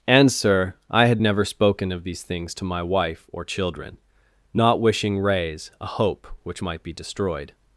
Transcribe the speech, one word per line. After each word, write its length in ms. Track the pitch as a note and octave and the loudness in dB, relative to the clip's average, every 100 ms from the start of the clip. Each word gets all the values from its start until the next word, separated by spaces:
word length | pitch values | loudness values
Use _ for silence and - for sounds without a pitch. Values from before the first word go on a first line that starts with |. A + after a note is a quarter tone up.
| - | 6
And, 240 | C3 C#3 | 6 6
sir, 440 | - G#2+ F#2+ F#2+ - _ | 4 2 2 0 -6 _
I 160 | A2+ | 4
had 160 | A#2+ A2+ | 4 4
never 260 | A2 G2+ | 2 2
spoken 460 | G2 - G#2 G2 F#2+ | -2 2 2 2 -4
of 120 | F2+ | -4
these 200 | F2+ F2 | -8 -10
things 320 | - F2+ E2+ | -8 -8 -8
to 100 | - | -8
my 180 | F#2+ F2 | -6 -6
wife 420 | F2 F#2+ E2+ D#2+ _ | -2 0 -2 -6 _
or 140 | E2+ | -14
children, 540 | E2+ - F2+ D2 - - _ _ _ _ _ | -10 -4 -4 -6 -16 -18 _ _ _ _ _
not 280 | - A2+ G2+ | 2 2 4
wishing 380 | A2+ G#2 G#2+ G2 | 2 2 -2 0
raise 520 | G2+ F#2+ E2 D#2 - _ | 0 0 -2 -8 -16 _
a 60 | - | -12
hope 400 | - G#2+ - - - | -2 -2 -2 -12 -14
which 200 | F2 E2+ | -12 -8
might 220 | F2+ E2 | -8 -8
be 80 | E2+ | -12
destroyed." 640 | D#2 E2+ - G2 D2+ D2 _ _ | -14 -14 -6 -4 -4 -10 _ _